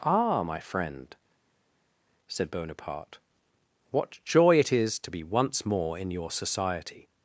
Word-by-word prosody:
"Ah, 220 Hz, +2 st, +3 dB
my 80 Hz, -1 st, -5 dB
friend," 75 Hz, -11 st, -6 dB, 1.1 s
said -, -, -3 dB
Bonaparte, 80 Hz, -3 st, -9 dB, 0.7 s
"what -, -, -2 dB
joy 170 Hz, +1 st, +7 dB
it 145 Hz, -3 st, +5 dB
is 115 Hz, -3 st, +2 dB
to -, -, -10 dB
be 85 Hz, -3 st, -8 dB
once 130 Hz, -, 0 dB
more 85 Hz, -5 st, -2 dB
in 95 Hz, -2 st, -6 dB
your 85 Hz, -2 st, -6 dB
society." 90 Hz, -4 st, -4 dB
95 Hz, 135 wpm, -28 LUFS, 85-130 Hz, 1.1 s, joy